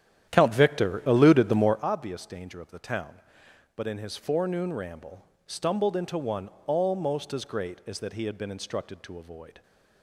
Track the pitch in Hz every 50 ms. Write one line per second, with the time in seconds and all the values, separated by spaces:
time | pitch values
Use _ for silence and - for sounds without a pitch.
0 | _ _ _ _ _ _ - 175 156 127 110 123 143 147 - - 113 92 90 -
1 | - 135 120 123 139 156 160 135 110 98 117 107 107 107 107 - - 175 214 175
2 | 123 101 87 85 - _ - 90 92 90 - 87 82 _ - 87 - - 117 101
3 | 80 71 80 92 _ _ _ - - - - _ _ _ _ - 110 110 107 101
4 | 107 101 - - - - 147 165 185 185 180 175 180 180 165 113 92 87 85 80
5 | 80 78 90 92 _ _ _ _ _ - - - - 165 190 214 208 208 175 180
6 | 175 - 175 165 143 113 107 98 92 98 - - _ - 147 170 185 190 190 190
7 | 165 143 147 147 - - 147 131 110 - - 110 92 87 90 - _ - 98 -
8 | 110 98 92 113 110 104 104 98 104 101 98 95 - - - 104 - - 98 87
9 | - - 90 85 80 82 85 80 80 - _ - _ _ _ _ _ _ _ _